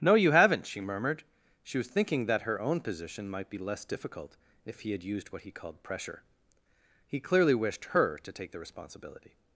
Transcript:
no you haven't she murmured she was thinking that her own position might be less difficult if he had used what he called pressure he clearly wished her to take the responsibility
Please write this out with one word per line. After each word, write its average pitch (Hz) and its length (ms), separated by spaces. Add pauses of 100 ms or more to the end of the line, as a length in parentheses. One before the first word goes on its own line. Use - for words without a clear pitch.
no 185 120
you 190 160
haven't 165 340
she - 160
murmured 101 420 (400)
she - 140
was 123 100
thinking 170 380
that 107 160
her 110 180
own 147 220
position 92 480
might 95 220
be 101 80
less 98 260
difficult 104 500 (300)
if - 140
he 107 120
had 95 120
used 98 280
what 87 120
he 92 80
called 80 320
pressure 90 400 (800)
he 143 140
clearly 175 340
wished 110 320
her 95 320
to - 140
take 95 200
the 87 80
responsibility - 760 (200)